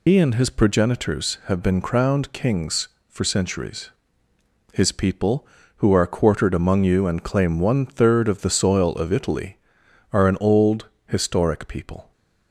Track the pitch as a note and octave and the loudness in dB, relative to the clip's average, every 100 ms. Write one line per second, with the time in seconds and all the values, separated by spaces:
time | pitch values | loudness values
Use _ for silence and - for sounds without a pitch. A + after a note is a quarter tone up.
0 | - F#3+ D3+ A2+ B2+ - G#2+ A2 A2 A#2+ | 4 4 4 2 -2 2 2 2 0 -2
1 | - C#2+ - - - F#2 F#2+ F#2 - A#2+ | -4 -6 -6 -8 -6 -2 0 -2 0 -2
2 | C3 C#3 C3+ - B2+ F#2+ D#2 - - _ | 0 -2 -4 -4 -2 -2 -4 -6 -8 _
3 | _ - F#2+ G#2+ F2+ - A#1 - - _ | _ -6 -4 -2 -4 -6 -10 -12 -18 _
4 | _ _ _ _ _ _ _ - F#2+ - | _ _ _ _ _ _ _ -2 -2 0
5 | F#2+ - F#2 C3 _ _ _ _ G#2+ F#2+ | -4 0 -2 -2 _ _ _ _ 2 4
6 | F2 - A2+ G2+ G2+ F2+ F2+ G2 F#2+ F#2 | 2 2 2 4 0 0 0 2 2 2
7 | F#2+ E2 - G#2 F2+ E2 F#2+ C#3 C3 - | 0 -4 -4 -2 0 0 0 0 -4 0
8 | A#2 A#2 A2 F#2+ F#2 - F#2+ G2 E2+ - | 2 2 0 -2 -4 0 0 2 0 -2
9 | E2 A2 - D2 F#2 - _ _ _ _ | -4 -4 -2 -6 -8 -16 _ _ _ _
10 | _ G#2 F#2+ F#2+ G#2+ G#2+ G#2+ A2 - _ | _ 2 2 2 2 4 4 0 -8 _
11 | _ - - F#2+ E2+ D2+ - C2 - - | _ -6 -2 0 0 -2 -10 -14 -14 -18
12 | - _ _ _ _ | -20 _ _ _ _